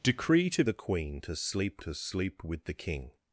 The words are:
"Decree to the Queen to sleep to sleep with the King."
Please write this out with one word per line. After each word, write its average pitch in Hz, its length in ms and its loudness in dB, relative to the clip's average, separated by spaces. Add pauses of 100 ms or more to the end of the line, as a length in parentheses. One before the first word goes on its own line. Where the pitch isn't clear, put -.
"Decree 175 480 4
to - 120 4
the 113 100 4
Queen 76 460 -2
to 82 160 -6
sleep - 480 -2
to 80 160 -8
sleep - 500 -4
with 82 220 -6
the 80 80 -6
King." 69 360 -6 (220)